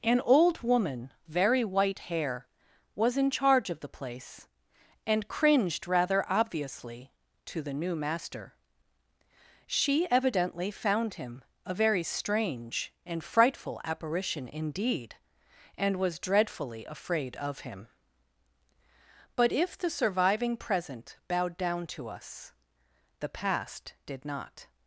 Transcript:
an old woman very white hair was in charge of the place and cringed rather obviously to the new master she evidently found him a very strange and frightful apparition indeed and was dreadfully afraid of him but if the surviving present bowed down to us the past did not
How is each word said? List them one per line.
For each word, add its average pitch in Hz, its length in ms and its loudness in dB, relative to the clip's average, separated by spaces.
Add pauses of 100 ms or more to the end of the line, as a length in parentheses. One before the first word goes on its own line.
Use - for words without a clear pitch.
an 240 180 4
old 330 420 6
woman 165 500 2 (120)
very 214 400 2
white 196 360 2
hair 139 460 -2 (480)
was 233 220 2
in 269 140 4
charge 269 400 2
of 151 100 -4
the 139 80 -8
place - 580 -12 (600)
and 214 200 2
cringed 262 600 4
rather 180 420 2
obviously 147 840 -4 (360)
to 156 160 -4
the 143 100 -4
new 165 240 -2
master 147 560 -6 (1120)
she 294 440 0
evidently 196 600 2
found 214 440 0
him 127 280 -10 (220)
a 190 80 -6
very 208 300 2
strange 160 920 -4 (140)
and 165 180 -4
frightful 226 580 2
apparition 160 640 -4
indeed 156 680 -4 (640)
and 196 200 0
was 180 200 0
dreadfully 175 680 0
afraid 147 520 -4
of 143 240 -6
him 107 260 -10 (1500)
but 240 160 4
if 330 260 0
the 339 120 0
surviving 214 680 2
present 165 600 -4 (120)
bowed 175 280 0
down 175 300 -2 (120)
to 120 100 -8
us - 440 -12 (680)
the 147 80 -4
past - 680 -4 (100)
did 135 200 -10
not 143 420 -8 (200)